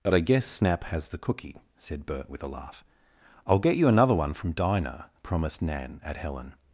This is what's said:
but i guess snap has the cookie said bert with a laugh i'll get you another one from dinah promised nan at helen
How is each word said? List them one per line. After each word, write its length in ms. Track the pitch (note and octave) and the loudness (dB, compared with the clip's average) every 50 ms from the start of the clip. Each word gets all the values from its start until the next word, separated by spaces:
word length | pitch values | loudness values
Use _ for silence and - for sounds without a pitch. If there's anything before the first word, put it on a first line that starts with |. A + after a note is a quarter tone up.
| _ | _
but 100 | G2 F2+ | 4 4
i 60 | F2+ | 4
guess 260 | E2 G2+ C3 C3 B2 | 4 4 2 4 4
snap 400 | - - - G#2 F2+ F2 - - | 2 2 4 4 2 2 0 -2
has 240 | - F2 D#2+ D#2 - | -6 -4 -4 -4 -4
the 80 | - | -8
cookie 400 | E2 - - - - - C#2+ C#2+ - _ _ _ | -6 -4 -4 -4 -4 -8 -16 -18 -18 _ _ _
said 280 | _ - - D2+ C#2+ D2 | _ -10 -10 -8 -10 -8
bert 240 | - D2 C2+ C2 - | -8 -8 -8 -8 -12
with 140 | C#2 - | -12 -12
a 60 | - | -10
laugh 360 | C#2 C2+ C2 C2+ - - - _ _ _ _ _ _ _ _ _ _ _ _ _ | -10 -10 -12 -14 -14 -18 -20 _ _ _ _ _ _ _ _ _ _ _ _ _
i'll 140 | - F#2+ G2 | 4 4 4
get 160 | - E3 E3+ | 6 2 4
you 120 | E3+ E3 | 4 4
another 260 | C3+ A2 A2 B2+ C3 A2+ | 6 6 6 6 6 4
one 200 | E2 D2+ D2 D2 | 2 2 -2 -4
from 180 | - - F2 | -4 -6 -6
dinah 580 | D#2+ - F2+ F2+ G#2 G2 D#2 B1+ B1+ C2 - _ _ _ | -2 -2 -2 0 0 -2 -2 -4 -8 -12 -18 _ _ _
promised 400 | - - F#2 E2+ D#2+ D2+ - - | -8 -4 -2 -2 0 -2 -2 -2
nan 380 | - D#2+ D2+ C#2 C2 B1+ C2+ - - | -4 -4 -4 -6 -8 -10 -14 -14 -12
at 140 | D2+ C#2+ | -10 -10
helen 380 | - - D2+ C#2 B1+ B1 C2 - _ _ _ | -8 -8 -8 -8 -8 -12 -14 -18 _ _ _